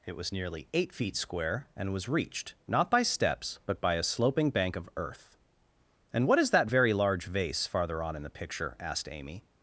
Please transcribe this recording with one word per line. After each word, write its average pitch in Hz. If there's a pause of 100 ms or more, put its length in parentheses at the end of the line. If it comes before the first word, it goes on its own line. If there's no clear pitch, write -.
It 87
was 87
nearly 90
eight 180
feet 95
square, 87
and 98
was 95
reached, - (120)
not 135
by 240
steps, -
but -
by 87
a 85
sloping 143
bank 92
of 87
earth." - (760)
"And 120
what 262
is 302
that 151
very 120
large 98
vase 90
farther 82
on 80
in 76
the 73
picture?" 78
asked 82
Amy. 73 (180)